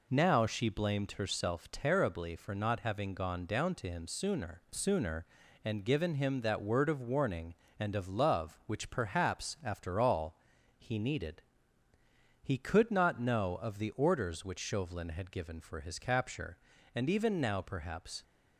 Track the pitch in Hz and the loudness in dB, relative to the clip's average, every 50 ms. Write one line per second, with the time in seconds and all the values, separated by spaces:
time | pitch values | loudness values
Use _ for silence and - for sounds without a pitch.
0 | _ _ 127 135 165 185 160 120 113 104 - - 123 110 98 - 104 104 104 101 | _ _ 2 4 6 6 6 6 4 2 2 0 0 0 2 2 2 2 2 2
1 | 101 - - - 101 - - - - 90 87 85 - - - - - 139 180 196 | 0 -2 -2 -4 -4 -2 -2 -2 0 -2 -2 -4 -8 -12 -10 -2 0 2 4 4
2 | 156 107 90 87 85 85 85 - - - 101 98 107 113 117 110 - 113 101 101 | 4 2 0 -2 -4 -4 -6 -8 -6 -6 -4 0 0 0 0 0 -2 -4 -2 -2
3 | 101 98 92 87 95 92 87 90 90 85 104 120 160 185 180 - - 90 87 85 | -2 -4 -2 -2 -2 -2 -2 -2 -2 -2 0 0 0 0 -2 -4 -6 -6 -6 -6
4 | 82 - - - - 202 202 151 90 82 80 - _ _ - - - 190 202 185 | -6 -8 -6 -4 -2 -2 -2 -2 -4 -6 -10 -16 _ _ -8 -2 0 2 2 2
5 | 120 82 80 80 80 _ - - - - - _ - 110 107 107 95 113 135 147 | 2 0 0 -2 -6 _ -20 -20 -20 -20 -20 _ -4 -4 -4 -2 2 2 2 2
6 | 175 175 156 135 143 135 135 131 113 110 107 - 104 101 113 131 143 151 156 135 | 2 0 0 0 0 0 0 0 0 0 0 0 0 2 2 4 4 2 0 -2
7 | 123 117 127 143 143 110 90 82 82 82 82 _ _ - _ - 107 104 98 104 | -2 -2 0 0 2 0 -2 -4 -6 -10 -12 _ _ -20 _ -4 -4 -2 -2 -2
8 | 90 92 95 110 139 160 127 85 80 87 - - _ - 107 - - - - - | -2 -2 0 2 4 4 4 2 0 -6 -12 -16 _ -6 -4 -4 -4 -6 -2 -2
9 | 117 98 - 175 170 123 92 - - - - - - 117 98 - - 92 90 101 | -2 0 2 2 2 2 0 -2 -6 -10 -10 -6 -6 -6 -6 -4 -4 -2 0 4
10 | 120 127 104 80 78 80 - _ _ _ _ _ _ _ _ _ - - 117 107 | 4 4 4 2 0 -6 -8 _ _ _ _ _ _ _ _ _ -8 -4 -2 -2
11 | 104 131 156 139 85 78 80 - _ _ _ _ _ _ _ _ _ _ _ _ | 0 0 -2 -2 -4 -6 -8 -12 _ _ _ _ _ _ _ _ _ _ _ _
12 | _ _ _ _ _ _ _ _ - - 135 123 - - - 208 226 220 214 190 | _ _ _ _ _ _ _ _ -2 -2 -2 -2 0 4 6 6 6 6 4 4
13 | 180 175 135 110 120 123 120 110 98 92 90 - - 117 101 101 107 107 - - | 4 4 2 2 0 2 2 2 2 0 0 -2 -4 -6 -4 -2 -4 -4 0 2
14 | 139 170 185 147 101 87 82 - - 95 90 - - - 107 101 92 87 87 87 | 4 4 4 2 0 -4 -4 -6 -6 -8 -6 -6 -4 -2 -2 -2 -2 -2 -4 -6
15 | 85 85 78 82 95 - - 92 82 85 82 82 - - 90 80 76 90 - - | -6 -4 -6 -6 -8 -6 -6 -6 -6 -6 -10 -12 -10 -10 -10 -8 -8 -8 -10 -6
16 | - - 127 127 - - - - 82 82 85 _ _ _ - - - - _ 120 | -2 0 0 0 0 -2 -8 -10 -10 -10 -12 _ _ _ -20 -20 -20 -8 _ -2
17 | 127 147 196 214 214 226 202 170 139 110 101 95 90 - 98 90 73 85 80 80 | 0 2 2 2 2 2 2 2 0 0 0 -2 -4 -4 -8 -6 -6 -6 -8 -8
18 | _ - - - - _ _ _ _ _ _ | _ -12 -12 -12 -14 _ _ _ _ _ _